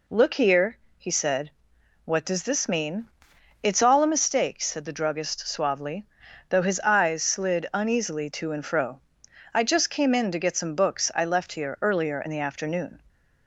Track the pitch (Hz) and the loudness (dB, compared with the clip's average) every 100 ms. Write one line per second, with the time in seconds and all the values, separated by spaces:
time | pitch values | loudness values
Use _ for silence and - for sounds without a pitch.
0 | _ 202 302 - 214 180 202 - _ _ | _ 2 2 4 6 6 4 -2 _ _
1 | 185 - 151 135 151 _ _ _ _ _ | -6 -2 -2 -2 -4 _ _ _ _ _
2 | - 160 - 185 233 285 - 170 151 190 | -2 -2 0 -4 -2 -4 -2 -2 -2 -6
3 | 233 _ _ _ _ _ 214 190 240 277 | -10 _ _ _ _ _ -2 4 6 6
4 | 302 311 - 262 156 - - 160 151 151 | 4 2 0 0 0 -2 -8 -6 -8 -2
5 | 156 151 151 - - - 147 139 143 170 | -2 -2 -6 -8 -8 -2 -2 -2 -6 -8
6 | - _ - - _ 190 180 190 208 208 | -12 _ -20 -20 _ 2 2 0 2 4
7 | 170 160 - - 190 175 - 202 220 240 | 2 0 -2 -2 0 0 -2 -4 0 0
8 | 208 151 151 - 160 151 143 160 123 - | -2 -6 -6 -6 -4 -4 -2 0 0 -6
9 | _ _ - - - 220 233 320 - - | _ _ -20 -20 -4 -2 2 2 0 0
10 | 277 247 220 170 175 - 170 156 190 - | 2 2 0 0 -2 -2 -4 0 0 2
11 | - - 170 180 - 156 143 - 208 185 | -4 -2 0 0 -2 -6 -6 -2 0 0
12 | 156 143 156 151 143 - 156 175 156 - | 0 -4 -4 -4 -4 -4 -4 -4 -4 -12
13 | _ _ _ _ | _ _ _ _